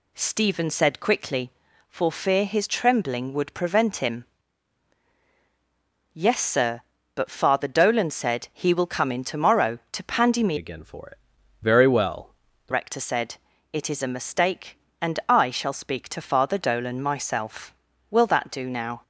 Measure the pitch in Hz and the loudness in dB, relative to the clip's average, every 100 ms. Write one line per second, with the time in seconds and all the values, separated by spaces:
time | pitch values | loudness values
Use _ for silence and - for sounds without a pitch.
0 | _ - - - 214 170 165 - 151 - | _ -8 -4 0 0 0 -4 2 0 0
1 | - 208 - 131 123 _ _ _ _ - | 0 0 0 -4 -4 _ _ _ _ -2
2 | 165 - 196 190 202 214 202 - 240 247 | -2 0 0 2 2 -2 -2 0 2 2
3 | 156 123 131 143 143 - 175 196 226 - | 0 -4 -4 -4 -4 -4 0 2 2 0
4 | 123 117 - _ _ _ _ _ _ _ | -4 -4 -12 _ _ _ _ _ _ _
5 | _ _ _ _ _ _ _ _ _ _ | _ _ _ _ _ _ _ _ _ _
6 | _ 160 190 254 - 143 120 117 _ _ | _ 0 0 0 -2 0 0 -2 _ _
7 | _ - - - 160 139 139 160 190 233 | _ -6 -6 2 4 4 2 4 4 4
8 | 165 - 127 120 - - 180 175 175 - | 0 -2 -4 -4 -6 0 2 2 0 0
9 | 139 123 127 151 165 226 113 117 _ - | -2 -2 -6 0 2 4 2 -2 _ -14
10 | - - 240 240 214 147 85 82 - - | -8 0 2 2 0 -2 -8 -14 -14 -16
11 | - - _ _ _ _ 110 117 131 120 | -16 -20 _ _ _ _ 4 6 8 6
12 | 95 - - _ _ _ _ 123 - 143 | 0 -4 -16 _ _ _ _ -6 -4 -10
13 | - 123 117 - _ _ _ 156 - 147 | -4 -4 -4 -10 _ _ _ -8 -6 -4
14 | 131 127 - - 185 - - _ _ _ | -4 -6 -6 0 0 0 -14 _ _ _
15 | 170 160 - 247 131 - 147 139 - 131 | -4 -2 2 4 2 -2 -6 -6 -6 -6
16 | - - - 135 139 196 135 120 123 123 | -6 -12 0 2 2 0 0 -2 -2 -4
17 | 143 143 - 123 110 - - _ _ _ | -4 -4 -4 -4 -6 -12 -20 _ _ _
18 | _ 220 233 151 - 139 127 123 117 120 | _ 0 4 2 0 -8 -6 -4 -6 -8